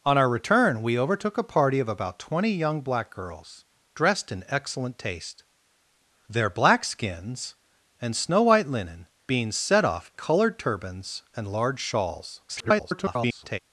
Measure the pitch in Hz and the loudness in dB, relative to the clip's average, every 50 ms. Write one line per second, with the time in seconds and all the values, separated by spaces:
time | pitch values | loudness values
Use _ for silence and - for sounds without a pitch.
0 | _ 143 143 139 135 127 120 107 - - 202 247 254 196 127 110 110 117 117 120 | _ 4 4 4 4 4 2 0 2 2 4 4 6 4 2 0 0 0 2 2
1 | 127 151 196 196 - 214 208 - 220 - - 165 143 135 135 135 131 113 107 - | 2 0 -2 -2 -2 -4 -2 -2 -6 0 2 4 4 4 4 2 0 -2 -2 -4
2 | 104 90 - - - - 156 165 208 226 208 175 160 151 156 151 131 135 127 120 | -4 -6 -6 -10 -8 -4 -2 0 0 0 0 0 -2 -2 -2 -2 -2 -2 -2 -2
3 | 110 - - 107 92 87 82 78 80 - - - _ _ _ _ _ _ _ - | -2 -6 -10 -10 -10 -10 -10 -14 -16 -20 -20 -20 _ _ _ _ _ _ _ 2
4 | 151 185 208 - - - 107 92 - - 139 139 139 - - 135 127 123 120 - | 2 2 2 0 -4 -8 -10 -10 -6 -4 -4 -4 -4 -6 -6 -6 -6 -6 -8 -6
5 | - 110 90 82 - - - - _ _ _ _ _ _ _ _ _ _ _ _ | -6 -6 -6 -6 -10 -14 -16 -18 _ _ _ _ _ _ _ _ _ _ _ _
6 | _ _ _ _ _ - 104 117 113 101 - 117 127 165 226 240 - - - - | _ _ _ _ _ -4 0 0 0 0 2 4 6 6 6 4 2 -8 -6 -6
7 | 120 101 87 85 87 113 123 - - - - _ _ _ _ _ _ _ _ _ | -6 -6 -6 -6 -8 -10 -10 -10 -12 -14 -16 _ _ _ _ _ _ _ _ _
8 | 123 117 110 - - - 165 202 233 233 220 214 190 156 135 113 92 85 85 87 | -8 -6 -4 -4 -2 2 2 4 6 6 4 4 4 0 -4 -4 -4 -6 -10 -16
9 | 87 _ _ _ _ - 127 123 117 110 101 - - - 190 208 196 113 82 87 | -18 _ _ _ _ -2 0 0 0 -2 -4 -4 2 4 4 6 6 4 0 -2
10 | - - _ - - - 156 185 220 226 - - - 131 110 95 95 95 90 92 | -8 -14 _ -10 0 2 2 4 4 2 0 -2 -4 -4 -2 -2 -6 -10 -10 -12
11 | 95 - - - _ _ _ 120 107 101 98 110 117 131 135 123 - - - 110 | -12 -12 -14 -14 _ _ _ -8 -6 -4 -2 -2 -2 -2 -2 -4 -6 -2 -2 -2
12 | 95 85 78 - - - - - _ - - - - - 214 208 208 - - - | -2 -2 -4 -8 -14 -16 -18 -20 _ -14 -14 -8 2 2 2 2 2 -4 -6 -4
13 | - 190 - 123 117 120 - - - - 120 95 _ _ | -4 -4 -2 0 0 0 -2 -4 -10 -8 -8 -8 _ _